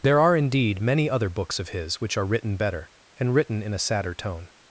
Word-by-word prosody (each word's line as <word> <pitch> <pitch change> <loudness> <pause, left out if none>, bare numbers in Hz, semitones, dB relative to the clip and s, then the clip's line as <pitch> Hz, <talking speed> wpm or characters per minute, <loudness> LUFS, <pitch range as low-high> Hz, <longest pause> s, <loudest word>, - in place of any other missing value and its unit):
There 140 +2 +6
are 170 +3 +7
indeed 130 - +2
many 140 +7 +2
other 120 -6 0
books 95 +1 -4
of 95 -4 -7
his 85 -1 -4
which 110 -2 -2
are 100 - 0
written 110 -1 -1
better 90 -8 -3 0.3
and 125 0 +1
written 115 -8 +2
in 105 0 -6
a 100 - -4
sadder 100 -5 -1
tone. 90 -2 -8
105 Hz, 230 wpm, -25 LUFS, 95-130 Hz, 0.3 s, are